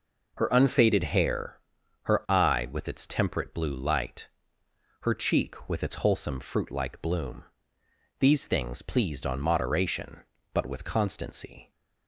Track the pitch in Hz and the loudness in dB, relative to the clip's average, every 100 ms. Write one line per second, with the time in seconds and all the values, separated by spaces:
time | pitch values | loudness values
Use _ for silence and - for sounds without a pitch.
0 | _ _ _ - 113 123 135 - 113 104 | _ _ _ -4 2 6 6 6 6 6
1 | 78 92 76 57 50 - _ _ _ _ | 2 2 2 -2 -8 -14 _ _ _ _
2 | - 104 - 95 82 62 62 73 - - | 0 0 2 2 4 2 -2 -4 -4 -4
3 | - - 98 - - - 80 65 69 73 | -2 0 0 -2 -4 -4 -2 -2 0 0
4 | 58 - - _ _ _ _ _ _ _ | -2 -10 -16 _ _ _ _ _ _ _
5 | 117 113 - 156 - - - 85 76 - | -2 0 2 0 0 -10 -6 -4 -4 0
6 | 107 95 - 65 - - - 69 67 - | 0 2 -2 -4 -4 -4 -4 -4 -6 -4
7 | 82 87 67 58 - _ _ _ _ _ | -4 -2 -4 -10 -16 _ _ _ _ _
8 | _ _ 135 147 - 78 60 62 - 127 | _ _ 4 4 2 -2 -2 -6 -2 -2
9 | 95 69 69 65 76 82 64 69 92 - | 0 -2 -4 -2 0 0 2 0 0 -2
10 | - - _ _ _ - - 65 - 113 | -6 -16 _ _ _ -4 -2 -8 -4 -2
11 | 101 - - - - - - _ _ _ | 0 -2 -4 -6 -8 -14 -20 _ _ _